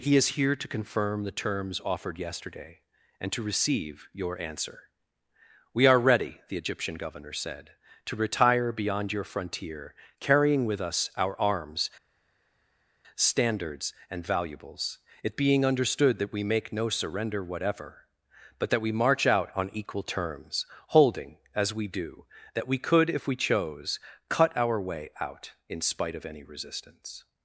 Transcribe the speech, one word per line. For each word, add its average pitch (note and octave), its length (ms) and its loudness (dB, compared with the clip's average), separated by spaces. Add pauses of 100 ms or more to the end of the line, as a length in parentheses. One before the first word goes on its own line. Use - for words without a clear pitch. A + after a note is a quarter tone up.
"He C#3+ 140 4
is C3+ 140 6
here C#3 260 0
to - 180 -10
confirm G#2 520 -2
the G2+ 60 -4
terms G2 540 -4
offered F2+ 320 -2
yesterday, E2+ 640 -10 (400)
and F#2+ 120 -4
to A#2+ 120 -4
receive G2+ 680 -2
your F2+ 300 -4
answer." - 480 -10 (880)
"We B2 100 6
are C3 140 10
ready," A#2 480 4
the F#2+ 100 -4
Egyptian E2+ 380 -6
governor D2+ 380 -10
said, D2+ 400 -10 (320)
"to - 100 -6
retire A#2+ 560 4
beyond G#2 420 -2
your G#2 100 -2
frontier, D#2+ 680 -8 (260)
carrying D3 460 4
with G#2 160 -2
us E2+ 360 -2
our F#2+ 220 0
arms, F2 520 -2 (1200)
standards, F#2 800 0 (160)
and F2 160 -6
valuables, E2+ 720 -4 (240)
it A2 140 -2
being C#3 280 4
understood B2+ 540 2
that G2+ 140 -2
we G#2 100 -2
make G#2+ 300 0
no A2+ 180 -2
surrender G2+ 540 -4
whatever, F2 640 -6 (500)
but A2 140 0
that A#2 100 2
we A2 80 0
march A#2+ 380 4
out G2+ 260 2
on F#2+ 160 -2
equal G#2 320 -6
terms, D#2 640 -6 (220)
holding, F2 500 4 (160)
as G2+ 180 0
we G#2+ 140 -4
do, F2 400 -8 (280)
that A2+ 120 -4
we C3 140 0
could, D#3+ 300 4
if D3+ 180 -4
we C3 80 0
chose, D#2+ 640 -2 (280)
cut - 280 4
our A#2 260 0
way E2 280 -6 (100)
out C#2 320 -8 (160)
in E2 120 -6
spite E2 360 -4
of D#2+ 100 -10
any D2+ 160 -10
resistance." - 840 -14 (180)